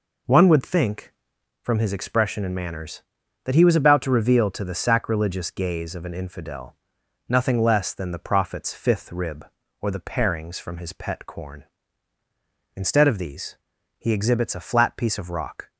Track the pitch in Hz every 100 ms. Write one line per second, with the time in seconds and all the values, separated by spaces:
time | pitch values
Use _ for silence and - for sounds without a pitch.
0 | _ _ - 139 185 156 - 180 110 107
1 | - _ _ _ _ _ - 110 110 95
2 | - 117 104 - 92 92 87 80 80 -
3 | _ _ _ _ - 135 175 165 143 147
4 | 135 123 110 123 104 - 92 95 - 117
5 | - 107 104 90 87 - 92 85 82 87
6 | 87 87 92 - 78 67 64 _ _ _
7 | _ _ _ 123 131 120 113 107 - -
8 | 92 87 - 98 90 82 - - - 110
9 | - 87 87 76 - _ _ _ 104 92
10 | - - 107 82 82 - - 87 85 -
11 | - 87 - - 73 73 - _ _ _
12 | _ _ _ _ _ _ _ - 95 147
13 | 147 104 80 69 - - _ _ _ _
14 | 120 107 107 117 117 - - 120 117 -
15 | 117 - 87 85 73 - -